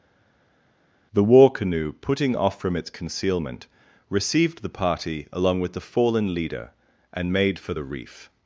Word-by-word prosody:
The 100 - +3
war 130 +4 +10
canoe, 80 -7 -4
putting 140 -3 -1
off 100 0 -1
from 90 -2 -2
its 80 - -6
concealment, 85 -6 -5 0.4
received 155 - +1
the - - -7
party 80 -5 -4
along 90 0 0
with 90 0 -4
the - - -8
fallen 115 -6 0
leader, 80 -3 -6 0.4
and 90 0 -4
made 95 -2 +1
for 90 - -8
the 80 -4 -5
reef. 70 -3 -13
90 Hz, 150 wpm, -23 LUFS, 85-105 Hz, 0.4 s, war